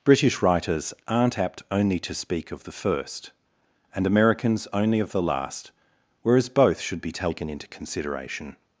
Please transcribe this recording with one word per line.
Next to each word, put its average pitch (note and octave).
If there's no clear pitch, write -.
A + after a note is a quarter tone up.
British C3+
writers E2+
aren't A#2+
apt F2+
only G2
to -
speak -
of -
the -
first, -
and F#2+
Americans G#2+
only A2
of G#2
the G2
last, C#2
whereas B2+
both A#2
should F2
be D#2+
taken E2
into D2
consideration. C#2+